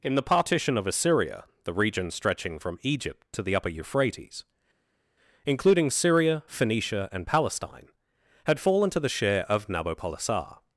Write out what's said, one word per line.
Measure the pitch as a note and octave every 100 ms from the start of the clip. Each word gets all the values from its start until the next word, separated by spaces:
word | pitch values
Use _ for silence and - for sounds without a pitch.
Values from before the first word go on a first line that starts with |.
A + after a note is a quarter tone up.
In | C#3+
the | C3+
partition | - F3 - F3 - A#2+
of | F#2+
Assyria, | - E3+ D#3 D#2 G1+ - _
the | -
region | F2 G#2+ F#2+ F2+
stretching | - G#2+ F2+ F#2 D#2
from | F2+ F2
Egypt | C3 C#3+ - - _
to | -
the | F#2+
upper | F#2+ F#2
Euphrates, | E2 D#2 C#3 B2+ - A1+ - _ _ _ _ _ _ _ _ _ _
including | - C3+ F#3+ F3+ D3
Syria, | - F3 E3 D#3+ D#3
Phoenicia, | - - A#2 A2 - G#2 F#2+
and | F#2
Palestine, | F2 D#3+ B2+ - - A#1+ - _ _ _ _ _
had | - D3+
fallen | F#3+ G3 G3
to | E3+
the | C3+
share | - G#2 G2
of | - G#2 G#2
Nabopolassar. | F2 E2 E2 F#2 D2+ - G#2 D2+ - _